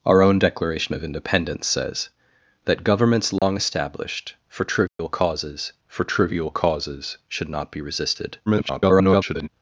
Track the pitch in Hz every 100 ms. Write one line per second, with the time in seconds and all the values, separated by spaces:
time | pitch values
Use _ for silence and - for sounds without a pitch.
0 | 90 95 95 98 95 - 82 80 - 78
1 | 78 73 - 92 76 - - 65 65 -
2 | - _ _ _ _ _ - 85 110 101
3 | 120 117 - 98 95 98 - - 71 -
4 | - - - - _ - 95 - 95 -
5 | 82 - 87 76 76 73 - _ _ -
6 | - - 90 90 78 - 85 78 73 69
7 | - - _ - 78 76 73 76 73 71
8 | 73 - - - - 107 - 69 95 95
9 | 95 95 - - - _